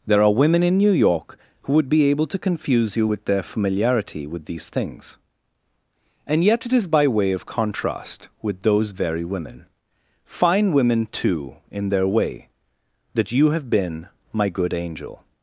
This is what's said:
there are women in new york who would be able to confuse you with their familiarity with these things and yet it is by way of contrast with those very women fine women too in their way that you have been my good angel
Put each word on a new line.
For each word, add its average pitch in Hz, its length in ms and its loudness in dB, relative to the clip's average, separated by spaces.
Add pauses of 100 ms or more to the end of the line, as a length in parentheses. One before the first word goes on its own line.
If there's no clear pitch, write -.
there 104 160 4
are 107 120 6
women 160 300 4
in 175 140 2
new 202 140 4
york 98 460 2 (260)
who 135 100 -2
would 147 140 2
be 143 220 2
able 147 180 0
to 180 120 -6
confuse 120 580 0
you 110 100 2
with 107 200 -2
their 98 180 0
familiarity 101 840 -2
with 80 180 -8
these 85 240 -8
things 76 480 -8 (1080)
and 160 200 0
yet 220 200 2
it 240 80 -2
is 226 140 2
by 151 200 2
way 101 260 2
of 92 120 -4
contrast - 840 -6 (120)
with 98 220 -4
those 107 280 2
very 85 340 -2
women 80 400 -8 (600)
fine 190 480 2
women 120 380 2
too 76 460 -2 (140)
in 101 180 -4
their 95 180 2
way 90 420 -2 (680)
that 110 160 0
you 143 180 4
have 147 220 -4
been 90 360 0 (240)
my 107 160 0
good 90 280 -2
angel 76 500 -8 (180)